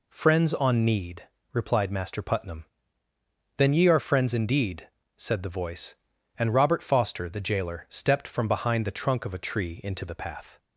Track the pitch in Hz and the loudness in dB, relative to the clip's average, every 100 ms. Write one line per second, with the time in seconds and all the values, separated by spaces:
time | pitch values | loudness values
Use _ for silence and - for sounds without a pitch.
0 | _ - 160 160 165 147 135 120 113 110 | _ 0 2 4 2 2 2 2 2 2
1 | 87 85 - _ _ 120 - 113 98 98 | -2 -12 -18 _ _ -6 0 0 0 -2
2 | 92 - - 113 95 80 - _ _ _ | -4 -6 -2 -4 -4 -12 -12 _ _ _
3 | _ _ _ _ _ - 139 151 180 160 | _ _ _ _ _ 2 4 6 6 4
4 | - 139 123 123 107 143 107 85 - _ | 4 2 2 0 2 0 0 -4 -14 _
5 | _ _ - 107 92 90 85 87 - - | _ _ -2 -2 -2 -4 -4 -4 -6 -8
6 | _ _ _ - 113 123 143 165 - 131 | _ _ _ -4 0 4 4 0 2 2
7 | 110 - 87 101 98 101 87 85 - - | 2 -4 -6 -6 -2 -2 -2 -8 -6 -2
8 | - 143 - - 110 107 120 117 101 - | 0 0 -2 -4 0 0 0 0 0 -2
9 | - 127 98 92 - 110 87 85 101 92 | -2 -2 -4 -6 -4 -4 -4 -6 -6 -6
10 | 85 80 85 78 - - _ | -6 -8 -8 -10 -16 -20 _